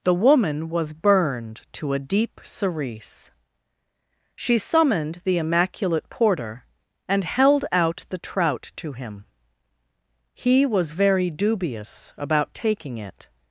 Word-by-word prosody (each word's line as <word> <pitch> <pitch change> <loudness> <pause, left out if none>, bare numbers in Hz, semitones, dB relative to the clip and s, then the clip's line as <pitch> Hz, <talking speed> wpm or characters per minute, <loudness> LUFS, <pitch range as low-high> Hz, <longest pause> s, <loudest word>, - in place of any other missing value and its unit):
The 180 - +4
woman 175 - +3
was 165 -2 -2
burned 150 - +1
to 145 -3 -4
a 140 - 0
deep 200 +12 -2
cerise. 145 - -5 1.0
She 240 - +2
summoned 205 - +1
the 185 -2 +1
immaculate 170 +1 0
porter 125 - -1 0.4
and 195 +1 +1
held 275 +9 +4
out 170 -2 +1
the 185 - -5
trout 165 -6 -2
to 155 -5 -6
him. 110 -6 -11 1.1
He 255 +2 +3
was 190 - 0
very 190 +1 +2
dubious 170 - -4
about 150 0 0
taking 185 - -3
it. 105 -4 -12
170 Hz, 120 wpm, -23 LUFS, 145-200 Hz, 1.1 s, The